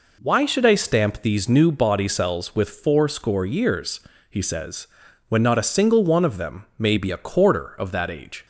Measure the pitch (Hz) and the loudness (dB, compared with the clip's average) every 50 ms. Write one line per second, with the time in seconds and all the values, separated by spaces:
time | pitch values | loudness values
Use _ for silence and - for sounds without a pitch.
0 | _ _ _ _ - 139 180 240 294 285 - 269 240 233 214 185 - - - 113 | _ _ _ _ -2 0 0 0 0 0 0 2 4 4 4 4 0 0 0 2
1 | 107 104 - - - 113 104 104 92 - 120 139 160 170 151 131 123 107 101 98 | 2 0 -2 -2 -2 0 0 0 0 4 4 6 6 4 4 2 2 2 2 0
2 | 98 98 - - 92 90 87 87 87 - _ 107 101 - - - - 156 147 151 | 0 -2 -2 -2 -2 -2 -2 -6 -8 -4 _ -2 -2 -2 -4 -4 -2 2 2 2
3 | 151 143 - - - 117 101 95 92 95 123 196 254 202 104 80 - - - - | 2 0 -2 -6 -4 -2 -2 -2 -2 -2 -2 -2 -2 -2 -2 -2 -6 -10 -12 -12
4 | _ - _ _ _ _ - 104 90 - - 82 78 73 - - - _ _ _ | _ -20 _ _ _ _ -6 -6 -6 -4 -6 -8 -8 -10 -14 -16 -18 _ _ _
5 | - - _ _ _ _ 110 110 117 120 117 113 104 - - - 202 226 226 226 | -20 -20 _ _ _ _ 0 2 2 2 2 0 0 0 0 0 2 4 4 2
6 | 202 165 160 175 180 151 104 90 85 76 - 92 104 _ _ - 113 107 107 104 | 4 2 2 2 2 0 -2 -4 -8 -8 -10 -14 -18 _ _ -2 0 2 2 2
7 | 95 95 87 - _ - - 180 190 202 131 85 65 - - - 98 95 95 90 | 0 -4 -6 -8 _ -4 0 4 4 4 2 0 -4 -10 -10 -8 -8 -6 -4 -4
8 | 87 87 85 73 - - - - - | -4 -6 -8 -12 -14 -16 -18 -18 -18